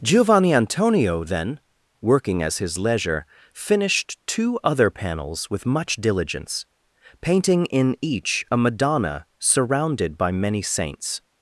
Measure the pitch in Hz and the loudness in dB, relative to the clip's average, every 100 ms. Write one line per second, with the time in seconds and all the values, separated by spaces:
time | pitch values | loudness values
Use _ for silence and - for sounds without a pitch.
0 | 113 214 220 202 180 139 110 - 226 214 | 4 4 6 6 6 4 2 0 2 2
1 | 101 82 82 90 90 147 _ _ _ _ | 2 0 -2 -4 -4 -8 _ _ _ _
2 | 107 135 - 92 78 - 95 85 107 113 | 2 2 2 0 -2 -4 -6 -2 0 0
3 | 92 78 - - _ - - 208 196 - | -2 -4 -6 -20 _ -16 0 0 2 -2
4 | - - - - 233 240 - 135 104 - | -4 -12 -8 -2 -2 -2 -2 2 2 2
5 | 95 80 73 80 - 101 123 147 165 - | -6 -6 -6 -8 -6 -4 -2 -2 -2 -2
6 | 107 95 85 71 78 - - _ _ _ | 0 0 -2 -8 -8 -10 -12 _ _ _
7 | - - 160 190 185 180 175 131 131 - | -20 -10 0 0 2 2 2 2 2 0
8 | 160 110 - - - 120 120 110 139 151 | -2 -2 -4 -6 -2 2 2 2 0 0
9 | 87 71 - _ - - 123 135 160 127 | -2 -4 -12 _ 0 2 2 0 -2 -2
10 | 85 76 90 92 101 104 95 - 78 - | -4 0 -2 0 -2 -2 -4 -4 -4 -6
11 | - - _ _ | -10 -10 _ _